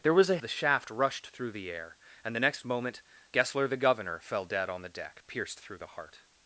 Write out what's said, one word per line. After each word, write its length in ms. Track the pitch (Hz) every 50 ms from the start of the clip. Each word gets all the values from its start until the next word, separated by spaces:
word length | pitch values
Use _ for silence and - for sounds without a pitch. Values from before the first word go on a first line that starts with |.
| -
There 100 | 160 165
was 160 | 185 190 175
a 80 | 190 160
the 80 | 120
shaft 420 | 113 - - 156 143 143 127 - -
rushed 380 | 110 113 135 131 - - -
through 240 | - - - 127 117
the 180 | 101 104 95 90
air, 280 | 85 85 82 82 - _ - - - - -
and 120 | 113 113
the 40 | 120
next 240 | 127 143 143 - -
moment 380 | 123 127 120 123 123 - - _ _ - - - _ -
Gessler 340 | 123 127 - - 139 139
the 100 | 127 135
Governor 420 | 127 135 131 127 110 98 90 82 82
fell 260 | - - 113 101 95
dead 240 | 87 104 98 95 92
on 140 | 90 90 90
the 60 | 90
deck, 340 | 87 95 78 71 - - _
pierced 320 | - - 123 101 - - -
through 200 | - - 101 85
the 140 | 85 - -
heart. 280 | - 80 - - - _ _ _ _ _